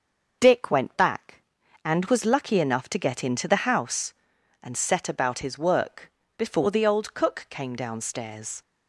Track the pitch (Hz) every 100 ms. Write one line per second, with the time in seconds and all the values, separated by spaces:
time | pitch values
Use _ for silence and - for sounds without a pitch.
0 | _ _ _ _ 254 240 - 139 120 -
1 | 175 123 - - _ _ _ _ 156 165
2 | 185 247 214 269 - 202 139 127 - 190
3 | 143 123 131 123 - 196 - 185 120 -
4 | - _ _ _ _ _ - 123 - 185
5 | - 147 127 127 139 135 165 156 - -
6 | - _ _ - 226 - 202 214 214 208
7 | 214 - 320 - - - 131 123 120 113
8 | - 139 110 107 110 - _ _